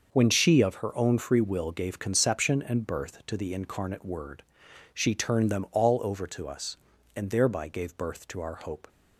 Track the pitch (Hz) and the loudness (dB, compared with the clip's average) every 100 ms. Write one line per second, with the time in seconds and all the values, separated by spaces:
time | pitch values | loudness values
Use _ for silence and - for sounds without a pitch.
0 | _ 135 117 - - 156 98 - 107 - | _ 4 6 6 6 6 6 0 -8 0
1 | 120 120 - 123 104 92 80 85 92 - | 2 2 4 2 2 -2 -4 -4 -6 -6
2 | - 95 123 110 - 139 - 120 107 80 | -4 0 0 0 0 0 0 -4 -2 -6
3 | 69 - - 104 98 92 92 - 95 95 | -6 -12 -8 -6 -4 -6 -6 -6 -6 -6
4 | 98 85 71 69 _ _ - - - - | -8 -8 -8 -14 _ _ -20 -20 -18 -2
5 | - 104 - 117 110 101 - 107 117 123 | -2 0 0 2 2 0 -2 2 4 2
6 | 101 98 92 - 73 71 - - _ _ | -2 -4 -8 -8 -10 -10 -12 -12 _ _
7 | _ - 101 113 127 92 76 92 87 - | _ -8 -2 2 2 0 -6 -8 -8 -6
8 | 85 - - 92 82 80 - 76 - _ | -8 -8 -12 -8 -8 -8 -10 -12 -14 _
9 | _ | _